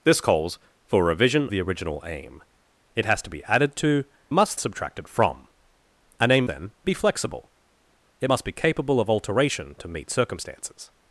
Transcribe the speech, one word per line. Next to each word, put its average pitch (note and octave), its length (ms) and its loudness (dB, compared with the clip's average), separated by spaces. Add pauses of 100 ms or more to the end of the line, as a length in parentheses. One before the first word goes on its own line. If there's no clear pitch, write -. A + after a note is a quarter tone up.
This D#3+ 180 6
calls E2+ 360 0 (300)
for G2 160 4
revision A#2+ 460 2
the G2 120 -2
original E2+ 440 -4
aim; D2 380 -12 (540)
it A2 80 0
has G#2 180 0
to G2 80 -14
be D2 140 -12
added C3+ 320 2
to D3 260 2 (280)
must F#3+ 300 2
subtracted - 480 -8
from. C#2+ 400 0 (720)
An A#2 100 4
aim C3 180 4
then, E2+ 240 -10 (120)
be F#3+ 80 0
flexible; - 600 -2 (680)
it C3 120 0
must C3 160 0
be G2 80 -6
capable C#3 480 0
of G2+ 80 -2
alteration G#2 680 -2
to F2 100 -14
meet D#2+ 200 -10
circumstances. - 840 -6 (200)